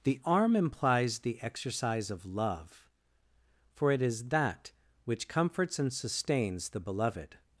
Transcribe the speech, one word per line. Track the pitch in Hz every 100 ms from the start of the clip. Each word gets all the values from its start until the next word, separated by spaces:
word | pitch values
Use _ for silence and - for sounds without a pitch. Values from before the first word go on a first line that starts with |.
The | - 131
arm | - 185 226
implies | 220 165 - 135 123 123 113
the | 123 117
exercise | 113 - 131 - 120 113 104
of | 95
love, | 95 98 110 82 80 - - _ _ _ _ _ _ _ _
for | - 143
it | 135
is | 127 113 120
that | 156 131 - - _ _ _
which | - 117 -
comforts | 160 170 - 175 -
and | 139
sustains | 127 113 - - 139 104 90 -
the | 107
Beloved. | 90 95 117 95 73 - _ _